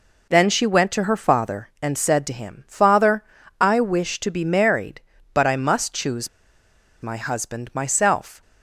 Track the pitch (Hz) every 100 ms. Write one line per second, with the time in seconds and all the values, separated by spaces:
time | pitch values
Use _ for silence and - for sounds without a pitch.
0 | _ _ _ 170 190 - 233 185 190 -
1 | 196 220 - 127 110 101 - _ 147 139
2 | - 151 143 120 104 - - - 202 202
3 | 214 214 _ _ - _ 190 226 220 175
4 | 175 - 202 175 165 180 220 143 98 -
5 | _ _ _ 147 135 131 135 214 - -
6 | 143 120 117 _ _ _ _ _ _ _
7 | 113 113 113 120 - 117 120 131 135 -
8 | 202 165 - - _ _